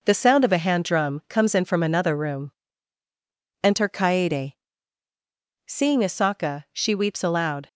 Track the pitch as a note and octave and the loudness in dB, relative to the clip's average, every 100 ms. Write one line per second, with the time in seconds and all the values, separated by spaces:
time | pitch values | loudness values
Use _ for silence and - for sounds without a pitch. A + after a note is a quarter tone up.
0 | - G3+ B3 C#4+ A#3+ F3 F3+ F3 E3+ E3 | 0 2 4 4 4 2 2 0 0 0
1 | D3 C#3+ _ A3 A3 F#3+ F3+ E3+ E3 E3 | 0 -6 _ 0 2 0 0 0 0 0
2 | F3 D3 D3+ C#3 C#3+ _ _ _ _ _ | 0 -2 -4 -6 -10 _ _ _ _ _
3 | _ _ _ _ _ _ G3+ G3+ G#3 - | _ _ _ _ _ _ 0 2 -2 0
4 | F#3 F#3 F3 C#3+ C#3 _ _ _ _ _ | 0 2 0 -2 -6 _ _ _ _ _
5 | _ _ _ _ _ _ - - C#4+ C#4 | _ _ _ _ _ _ -18 -2 0 2
6 | F#3+ - G3 G3+ D3+ C#3+ - - - G3+ | 0 0 -2 -2 -6 -6 -12 -6 -4 0
7 | G#3 - F3+ E3+ E3 C#3+ - | -2 -2 -2 0 -2 -6 -10